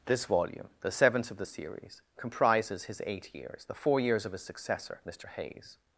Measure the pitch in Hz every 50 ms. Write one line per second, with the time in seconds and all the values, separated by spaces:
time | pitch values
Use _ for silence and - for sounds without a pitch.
0 | _ - 127 120 - - 101 87 87 - 50 50 - - _ _ - 92 - -
1 | 139 123 113 123 113 - 107 95 98 - - - 78 78 - 50 - - - -
2 | _ _ _ - - 120 - - 127 117 110 110 110 - 101 87 - - 107 -
3 | - 98 104 92 - - - 69 64 - - - - - - - - 147 139 135
4 | 123 123 117 107 98 107 92 92 - - 90 - - - 104 87 - - - -
5 | _ 82 80 - - - - - 80 65 - - - - - _ _ _ _